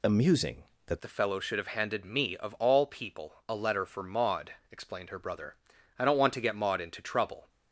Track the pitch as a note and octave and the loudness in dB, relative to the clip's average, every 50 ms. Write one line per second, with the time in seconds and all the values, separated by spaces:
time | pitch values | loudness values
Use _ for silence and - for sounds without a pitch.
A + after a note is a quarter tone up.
0 | - G#2 G#2+ G#2 B2+ F3+ F3 - - C2 A#1+ - - _ _ _ _ - F2 - | 4 4 4 6 6 6 4 4 2 -2 -6 -8 -18 _ _ _ _ -6 -6 -6
1 | - - - - G#2+ G2+ F#2+ F#2+ - - A2+ G2+ F#2+ - - A2+ G#2+ G#2+ G#2+ G#2 | -6 -10 -2 -2 0 0 0 -4 -4 -2 -4 -4 -4 -4 -4 -4 -2 -2 -4 -6
2 | F#2 F#2 A2 C#3 C#3 F#2 F2+ - - G#2 - _ A2+ B2 C3 C#3 C#3+ - - - | -6 -6 -4 -4 -4 -4 -6 -8 -10 -10 -6 _ 2 4 6 6 4 2 -4 -14
3 | B2 G2 _ - D2+ D#2 - - _ - A2+ G#2 G#2+ A2 G#2 G2 F#2 - - G2 | -14 -12 _ -12 -14 -14 -16 -16 _ -6 -6 -2 0 0 0 0 -2 -4 -6 -10
4 | F#2+ F#2 G2 A#2 A#2+ G#2+ F#2 D#2+ D2 - - - _ _ - - - _ G2+ F2+ | -10 -4 -2 0 2 2 0 -2 -4 -10 -18 -20 _ _ -18 -18 -12 _ -12 -12
5 | F2+ - F#2+ F#2 - F#2 F2 D#2 D#2+ - - _ _ _ _ _ _ _ _ - | -10 -12 -12 -10 -8 -8 -8 -8 -10 -14 -14 _ _ _ _ _ _ _ _ 0
6 | B2+ C#3 D3 C#3 C3+ C3 - C3+ A2+ A2+ G#2 G#2 G#2+ G2+ F#2+ F2+ E2+ E2+ - - | 2 4 6 6 4 4 4 2 0 0 0 2 2 2 2 0 -2 -8 -10 -12
7 | - - - B2 A2 - - - - _ _ _ _ _ | -12 -2 0 0 0 0 -2 -16 -16 _ _ _ _ _